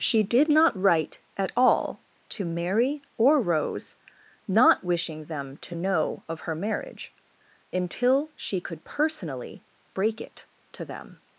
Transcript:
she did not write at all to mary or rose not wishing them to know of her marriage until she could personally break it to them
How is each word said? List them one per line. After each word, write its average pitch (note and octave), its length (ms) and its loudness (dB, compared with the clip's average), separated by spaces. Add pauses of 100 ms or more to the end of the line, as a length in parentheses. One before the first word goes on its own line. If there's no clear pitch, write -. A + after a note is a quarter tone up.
she A3 220 2
did B3+ 260 4
not D#4 260 4
write F3+ 460 2 (160)
at G3 180 -2
all A3+ 460 2 (280)
to - 140 -6
mary F#3+ 600 -2 (140)
or C#4 220 4
rose D3+ 580 -2 (500)
not A#3 360 4
wishing E3 420 -2
them C#3+ 320 -6
to - 180 -10
know E3 520 0
of D#3+ 140 -6
her D#3+ 140 -4
marriage F3+ 580 -6 (580)
until B3 640 2
she - 260 -4
could D#3+ 220 -10
personally C#3+ 800 -4 (300)
break A3 260 0
it - 280 -12 (240)
to D#3+ 140 -8
them D2+ 340 -10 (180)